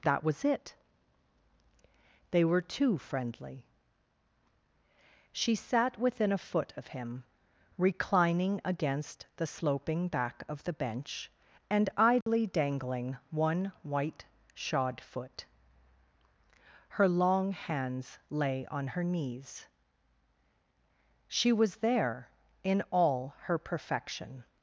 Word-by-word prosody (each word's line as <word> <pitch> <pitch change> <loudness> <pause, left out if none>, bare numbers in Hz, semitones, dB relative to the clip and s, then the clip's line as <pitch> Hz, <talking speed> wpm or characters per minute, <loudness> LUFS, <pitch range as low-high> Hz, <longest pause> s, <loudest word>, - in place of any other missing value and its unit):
That 145 0 +3
was 155 - 0
it: 285 - 0 1.5
they 175 -1 +6
were 175 +2 +4
too 230 +4 +1
friendly. 130 -2 -7 1.7
She 230 - +2
sat 240 +2 +1
within 240 -4 +2
a 200 - +3
foot 170 -3 -2
of - - -11
him, 125 -1 -8 0.5
reclining 185 0 +3
against 150 -5 -3
the 165 - -1
sloping 155 +4 -1
back 125 -8 -2
of 150 -1 -8
the 175 - -3
bench, 130 -1 -5 0.4
and 210 0 +4
idly 225 0 +5
dangling 135 -6 -1
one 160 +5 +1
white 145 +1 -3 0.3
shod 130 -2 -1
foot; 125 0 -10 1.4
her 200 -2 +5
long 185 +2 +3
hands 130 -8 -5
lay 135 -3 -1
on 140 -2 -3
her 180 +3 -3
knees. 140 -7 -4 1.6
She 240 - +4
was 220 -5 +4
there 235 +2 +1 0.3
in 195 +2 +2
all 140 -6 +3
her 170 -2 0
perfection. 135 -5 -5
165 Hz, 105 wpm, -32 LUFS, 135-190 Hz, 1.7 s, they